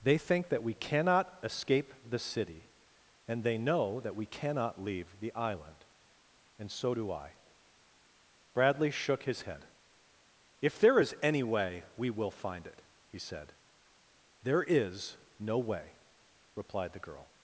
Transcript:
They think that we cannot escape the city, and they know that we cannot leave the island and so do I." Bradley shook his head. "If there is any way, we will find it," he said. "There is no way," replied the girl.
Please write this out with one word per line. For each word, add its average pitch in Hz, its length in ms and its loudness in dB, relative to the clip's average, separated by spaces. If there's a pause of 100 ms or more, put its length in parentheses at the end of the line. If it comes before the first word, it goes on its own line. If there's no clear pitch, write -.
They 135 140 6
think 175 320 0
that 120 140 0
we 113 100 0
cannot 180 680 2
escape - 500 0 (140)
the 117 120 -2
city, 85 500 -4 (580)
and 117 160 -2
they 117 140 2
know 120 420 0
that 107 160 -6
we 107 100 -4
cannot 123 560 -4
leave 92 380 -4
the 110 140 -6
island 90 520 -6 (760)
and 101 100 -10
so 123 220 -2
do 110 180 -2
I." 76 220 -8 (1200)
Bradley 143 380 4
shook - 320 -2
his 127 180 -4
head. 76 240 -12 (960)
"If - 180 0
there 240 200 8
is 151 240 4
any 147 200 2
way, 98 440 0 (100)
we 123 140 0
will 107 200 -2
find 90 360 -8
it," - 160 -18 (260)
he 98 100 -14
said. 76 360 -12 (880)
"There 147 200 2
is 104 540 0 (220)
no 110 200 0
way," 107 360 -4 (600)
replied 95 380 -4
the 87 80 -14
girl. 71 300 -14 (140)